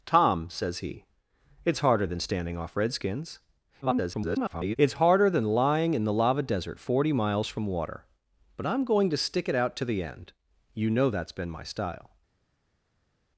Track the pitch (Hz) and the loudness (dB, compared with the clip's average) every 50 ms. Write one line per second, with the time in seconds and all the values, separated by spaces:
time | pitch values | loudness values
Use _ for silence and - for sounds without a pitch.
0 | _ - - 170 170 120 95 85 82 85 - - 104 90 87 - - 78 - - | _ 4 4 6 6 6 4 2 -2 -6 -6 -4 -4 -4 -4 -4 -8 -8 -10 -10
1 | - _ _ _ _ _ _ _ _ _ - - - 170 151 - - 135 120 104 | -16 _ _ _ _ _ _ _ _ _ -20 -4 -2 -2 0 2 4 4 4 4
2 | 101 85 87 85 - - 101 90 87 85 85 85 82 82 - 101 107 120 139 - | 2 -2 -2 -4 -2 -2 -2 -2 -2 -4 -4 -6 -8 -6 -2 -2 -2 0 -2 -4
3 | - 95 98 131 165 - - - _ _ _ _ _ _ _ _ 139 131 254 254 | -4 -4 -4 -4 -8 -10 -14 -18 _ _ _ _ _ _ _ _ -2 0 0 0
4 | 92 87 - 113 107 135 190 262 254 - - 82 87 95 110 - 147 135 - - | 0 -2 -2 -4 -2 -2 -2 -2 -2 -4 -4 -4 -4 -2 2 2 2 2 2 2
5 | 160 170 180 196 202 196 175 147 110 107 107 120 127 143 151 160 165 170 160 117 | 4 4 6 6 4 4 4 2 2 2 2 4 4 2 2 2 2 0 0 0
6 | 107 107 104 110 113 120 131 143 139 127 110 92 82 87 - - - - 123 131 | 0 2 2 4 2 2 2 0 0 0 -2 -2 -2 -6 -10 -10 -4 0 0 2
7 | 147 156 147 123 107 104 101 104 110 - - 120 107 101 92 85 78 - - - | 2 2 2 2 2 2 0 0 -2 -2 -4 -6 -4 -2 -2 -2 -4 -4 -8 -14
8 | _ _ _ _ _ _ _ _ _ _ _ - 104 143 208 277 262 233 220 202 | _ _ _ _ _ _ _ _ _ _ _ -6 -4 -2 -2 -2 0 2 2 4
9 | 202 185 151 139 - - - 180 175 - 156 123 123 123 - - 139 120 110 95 | 4 2 0 -2 -2 -2 -4 -4 -2 0 0 2 0 0 -2 -4 -2 -2 0 -2
10 | 85 73 64 - 95 - _ _ _ _ _ _ _ _ _ 113 107 113 110 120 | -2 -4 -8 -12 -18 -20 _ _ _ _ _ _ _ _ _ -2 0 2 2 4
11 | 135 135 101 90 80 - - - 90 85 80 78 - - - - 101 87 82 - | 2 2 0 -2 -6 -6 -8 -8 -6 -6 -8 -10 -12 -10 -6 -6 -6 -6 -6 -10
12 | - - _ _ _ _ _ _ _ _ _ _ _ _ _ _ _ _ _ _ | -16 -20 _ _ _ _ _ _ _ _ _ _ _ _ _ _ _ _ _ _
13 | _ _ _ _ _ _ _ | _ _ _ _ _ _ _